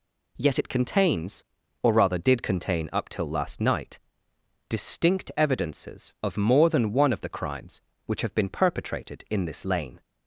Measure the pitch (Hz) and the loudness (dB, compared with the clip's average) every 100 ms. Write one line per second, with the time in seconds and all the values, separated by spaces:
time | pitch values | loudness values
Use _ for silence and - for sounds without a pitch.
0 | _ _ _ - 135 135 - 127 123 196 | _ _ _ 0 0 0 -2 0 2 2
1 | 190 95 85 - - _ _ _ 117 110 | 2 2 -2 -4 -4 _ _ _ 2 4
2 | 95 90 127 127 - 92 - 85 80 98 | 4 2 2 2 2 -2 0 -2 0 -4
3 | - - 80 76 73 - 113 98 65 - | -4 -6 -2 -2 -2 -2 0 -2 -6 -18
4 | _ _ _ _ _ _ _ 110 - - | _ _ _ _ _ _ _ -2 0 2
5 | 165 190 - - 151 131 82 - - - | 2 2 -4 0 0 2 -2 -4 -6 -6
6 | - - 104 104 104 135 165 147 107 120 | -10 -4 -4 0 4 6 4 4 2 2
7 | 143 107 - - 73 69 53 - _ _ | 2 0 -4 -6 -6 -6 -10 -14 _ _
8 | - 110 110 - 98 - 180 - - 69 | -6 -4 -2 0 -2 0 0 0 -6 -8
9 | - 71 - 107 85 76 95 92 67 62 | -8 -14 -4 -2 -2 -4 -2 -2 -4 -14
10 | _ _ | _ _